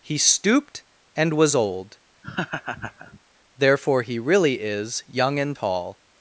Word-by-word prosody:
He 150 - -5
stooped 260 - +4 0.3
and 155 0 +1
was 155 -1 +4
old, 95 -4 -3 1.6
therefore 135 -1 +2
he 120 -1 -7
really 155 +1 +3
is 105 +1 -5
young 130 +3 -1
and 140 -1 -3
tall. 90 -8 -5
135 Hz, 115 wpm, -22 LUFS, 115-155 Hz, 1.6 s, stooped